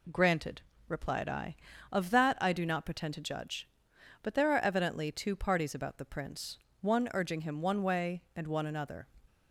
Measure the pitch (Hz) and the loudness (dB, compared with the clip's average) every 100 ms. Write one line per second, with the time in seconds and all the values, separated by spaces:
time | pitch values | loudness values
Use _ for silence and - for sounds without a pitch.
0 | - 165 180 165 - - - - - 160 | -6 4 6 6 0 -8 -18 -20 -8 -6
1 | - 135 - - - - - - - 202 | -2 -2 -2 -4 -6 -10 -18 -20 -4 -2
2 | 180 247 262 - 185 180 170 160 - 156 | 4 4 4 2 0 2 0 -2 -2 -4
3 | 160 147 147 135 - - - _ _ _ | -4 -4 -6 -8 -8 -10 -12 _ _ _
4 | - - 214 269 302 - 202 185 175 - | -20 -8 -2 2 4 4 4 2 0 0
5 | 151 - 208 190 - 180 151 135 139 - | -4 -2 -4 -2 2 2 0 -4 -6 -8
6 | 143 - 139 - - - _ _ 196 233 | -10 -8 -8 -10 -10 -12 _ _ 2 2
7 | 240 190 175 165 160 151 175 202 190 180 | 2 0 0 -2 -4 -2 0 2 2 2
8 | 175 175 _ - 156 156 151 151 147 - | 0 -4 _ -8 -2 -2 0 -4 -6 -8
9 | - - - _ _ | -14 -20 -20 _ _